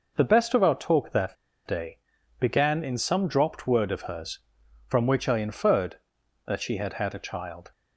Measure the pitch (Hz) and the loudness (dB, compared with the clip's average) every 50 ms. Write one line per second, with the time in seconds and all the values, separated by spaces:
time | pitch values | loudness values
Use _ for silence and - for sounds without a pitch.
0 | _ _ _ - 139 127 208 233 226 - - 240 196 165 139 - - - 170 147 | _ _ _ 0 4 6 4 4 4 2 2 4 4 4 2 0 0 2 2 2
1 | - - - 101 95 - - _ _ _ _ _ _ - 101 85 82 82 - _ | 2 0 -2 -2 -2 -2 -8 _ _ _ _ _ _ -6 -4 -4 -4 -8 -12 _
2 | _ _ _ _ _ _ _ _ 135 117 - 143 143 151 151 160 160 135 123 120 | _ _ _ _ _ _ _ _ -4 0 2 2 2 2 0 -2 -2 -4 -4 -4
3 | - - 165 190 196 156 - 139 127 107 - - - 131 123 117 107 92 95 90 | -2 0 0 0 0 0 2 2 2 2 0 -6 0 2 2 2 2 0 -2 -6
4 | - - 87 82 80 - - - _ _ _ _ _ _ - - - _ - 120 | -6 -10 -10 -8 -10 -12 -12 -14 _ _ _ _ _ _ -20 -20 -8 _ 0 2
5 | 120 123 135 131 - 139 120 110 107 107 107 - - 214 165 104 90 87 - _ | 4 4 2 0 2 0 -2 0 -2 -6 -6 0 2 2 2 2 0 -4 -8 _
6 | _ _ _ _ _ _ _ _ _ - 101 - - - 113 95 104 98 - - | _ _ _ _ _ _ _ _ _ -6 -6 -6 -4 -6 -4 -4 -4 -6 -4 -4
7 | 107 98 - 98 - - - 90 90 90 82 87 92 - _ _ _ _ _ | -6 -4 -6 -8 -10 -8 -8 -8 -8 -8 -12 -14 -18 -20 _ _ _ _ _